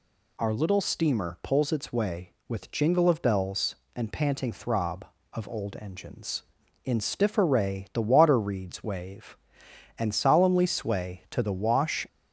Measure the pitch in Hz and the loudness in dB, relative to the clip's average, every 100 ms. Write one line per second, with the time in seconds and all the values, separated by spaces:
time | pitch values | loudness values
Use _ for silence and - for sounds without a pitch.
0 | _ _ _ - 113 110 165 202 - - | _ _ _ -2 -2 0 2 0 0 0
1 | 165 117 87 87 - 139 147 151 - 120 | 2 2 -2 -6 -2 0 0 -4 -2 -2
2 | 104 87 90 _ _ 117 - - 151 175 | -2 -4 -10 _ _ -8 -6 0 2 4
3 | 175 160 123 104 95 95 - - _ - | 2 4 2 2 0 -2 -6 -8 _ -6
4 | 113 - 147 131 127 - - 107 87 95 | -6 -2 -2 0 -4 -4 -2 0 0 -6
5 | - _ _ - 104 110 101 - 104 90 | -12 _ _ -8 -6 -6 -6 -8 -10 -12
6 | 82 - 113 - _ _ _ _ - 117 | -12 -12 -10 -10 _ _ _ _ -2 -2
7 | - - 208 220 175 127 98 98 95 - | -2 0 0 2 2 2 2 -4 -6 -4
8 | 107 135 160 127 101 98 92 - 110 95 | 4 6 8 6 2 -4 -8 -8 -6 -6
9 | 92 98 - - _ _ - - - - | -6 -12 -18 -20 _ _ -20 -20 -20 -4
10 | 110 - 135 156 185 180 180 - 117 98 | -2 2 4 6 6 4 2 -2 -2 -2
11 | 90 90 _ - 104 95 110 120 156 - | -2 -10 _ -2 -2 -2 2 2 0 -4
12 | - _ _ | -8 _ _